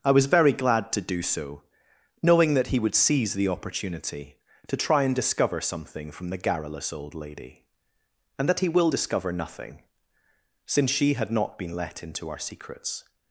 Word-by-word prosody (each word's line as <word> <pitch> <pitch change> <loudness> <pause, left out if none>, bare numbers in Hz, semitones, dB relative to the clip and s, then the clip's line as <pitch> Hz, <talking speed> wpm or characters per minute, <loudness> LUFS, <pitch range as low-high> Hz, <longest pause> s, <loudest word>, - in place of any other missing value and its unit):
I 140 - +5
was 135 0 +6
very 150 -1 +6
glad 125 -5 +1
to 105 - +1
do 90 -1 -4
so, 75 -3 -3 0.6
knowing 170 -3 +6
that 130 - +2
he 130 - +1
would 110 -1 -1
seize 130 -9 +5
the 100 0 0
opportunity 80 -5 -6 0.3
to - - -3
try 150 -3 +3
and 130 -1 +1
discover 130 - +1
something 75 -2 -6
from 90 +4 -9
the 95 - -5
garrulous 75 -5 -3
old 75 -1 -10
lady, 75 -2 -13 0.7
and 135 - 0
that 180 - +2
he 185 - +2
will 170 0 +4
discover 95 - 0
nothing, 85 -3 -9 0.8
since 140 -3 +2
she 145 +1 +3
had 115 -4 -4
not 110 -2 -2
been 85 -2 -7
let 85 -1 -7
into 80 -2 -8
our - - -8
secrets. - - -7
105 Hz, 175 wpm, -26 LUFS, 80-140 Hz, 0.8 s, was